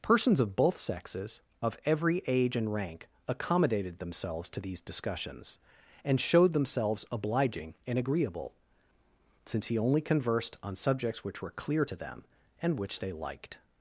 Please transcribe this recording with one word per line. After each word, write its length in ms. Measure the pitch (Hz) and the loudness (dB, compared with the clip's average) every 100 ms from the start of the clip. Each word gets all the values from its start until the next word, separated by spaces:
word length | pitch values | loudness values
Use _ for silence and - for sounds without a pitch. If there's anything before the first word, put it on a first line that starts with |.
Persons 380 | - 226 269 156 | 4 4 6 4
of 160 | 107 | 4
both 220 | 98 156 - | 4 2 2
sexes, 640 | - 87 - 92 98 - _ _ | -4 -4 -4 -6 -6 -10 _ _
of 160 | 117 - | -4 -2
every 380 | - 156 165 175 | -2 0 2 0
age 300 | - 127 123 | 0 2 2
and 180 | 123 110 | 2 0
rank, 340 | 104 92 82 - _ - | -2 -4 -8 -18 _ -6
accommodated 720 | 127 - 175 151 107 92 85 | -6 0 2 4 2 -2 -6
themselves 500 | 87 - 90 82 87 | -6 -4 -4 -6 -6
to 100 | - | -8
these 220 | 95 92 | -6 -6
discussions, 800 | - - 107 92 - 65 - - _ - - - | -4 -4 -4 -4 -8 -10 -14 -18 _ -20 -20 -8
and 160 | 143 135 | 0 0
showed 340 | - 170 180 | 6 6 8
themselves 520 | 156 139 - 107 107 - | 4 2 0 0 -2 -4
obliging 640 | 113 107 120 135 107 80 - | -4 0 0 0 -2 -10 -12
and 140 | - 123 | -4 -2
agreeable; 580 | 123 160 123 82 64 _ _ _ _ _ _ _ _ _ | 0 0 0 -4 -10 _ _ _ _ _ _ _ _ _
since 220 | - 113 - | -4 -2 0
he 100 | 113 | 0
only 240 | 117 151 | 2 2
conversed 560 | 151 156 120 117 - - | 2 2 2 0 0 -6
on 140 | 101 95 | -6 0
subjects 480 | - 131 120 - | 2 2 -2 -4
which 180 | 98 - | -8 -6
were 80 | 87 | -10
clear 340 | - - 151 | -8 -2 0
to 140 | 143 90 | 0 -4
them, 300 | 78 - - _ _ _ | -10 -12 -16 _ _ _
and 180 | 170 139 | -2 -2
which 200 | 98 - | -2 -2
they 120 | 95 | -4
liked. 480 | 80 73 71 - - _ _ | -4 -8 -8 -14 -20 _ _